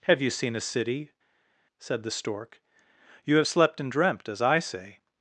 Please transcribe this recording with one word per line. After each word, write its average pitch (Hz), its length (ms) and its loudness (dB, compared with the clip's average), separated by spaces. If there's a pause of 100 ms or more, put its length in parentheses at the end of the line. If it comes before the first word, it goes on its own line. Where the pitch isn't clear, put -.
"Have 160 160 4
you 127 100 0
seen 117 240 -4
a 110 60 -2
city?" 123 500 -4 (680)
said 117 260 -6
the 110 60 -6
stork. - 520 -8 (600)
"You 147 140 2
have 151 120 4
slept 160 340 4
and 135 100 -4
dreamt, 143 380 0
as 107 120 -6
I 143 200 4
say." 98 400 -12 (200)